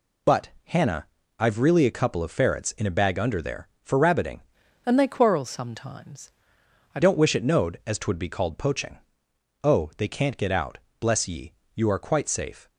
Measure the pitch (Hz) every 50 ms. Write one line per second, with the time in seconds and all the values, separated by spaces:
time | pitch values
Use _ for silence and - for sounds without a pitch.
0 | _ _ _ _ _ - 139 98 - - - - _ - - 175 165 117 85 73
1 | - _ _ _ _ _ _ - 113 117 101 110 127 160 175 175 147 113 - -
2 | 135 117 - 87 85 80 - - 131 107 73 - - - - - 107 101 82 104
3 | 101 98 90 92 104 131 110 85 73 64 57 - - _ _ _ _ - 135 135
4 | 147 170 175 135 85 69 60 - - _ _ _ _ _ _ _ _ 247 240 269
5 | 277 262 - - 247 220 185 147 131 - - - 123 120 113 - - - 131 -
6 | - - 143 - - - _ _ _ _ _ _ _ _ _ _ _ _ _ 147
7 | 160 190 180 147 156 147 - - 113 131 165 147 90 85 - - _ - 110 -
8 | - - 95 82 90 85 - - 95 85 80 - - 139 143 - - - - -
9 | _ _ _ _ _ _ _ _ _ _ _ _ - 147 143 95 78 76 - -
10 | 107 101 - - 135 143 117 - - 92 95 90 73 62 - - _ _ _ _
11 | 113 113 110 - - - 87 69 64 - _ _ _ _ _ 107 113 107 98 90
12 | - - 156 151 135 - - - 78 64 - - - _ _